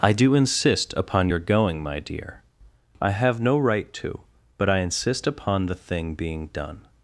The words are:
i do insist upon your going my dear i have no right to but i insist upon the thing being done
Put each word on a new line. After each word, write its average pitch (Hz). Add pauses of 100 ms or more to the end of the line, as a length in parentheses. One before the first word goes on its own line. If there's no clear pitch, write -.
i 104
do 127
insist 135
upon 92
your 87
going 90
my 73
dear - (580)
i 98
have 117
no 127
right 113
to - (360)
but 98
i 95
insist 92
upon 98
the 90
thing 82
being 80
done 78 (160)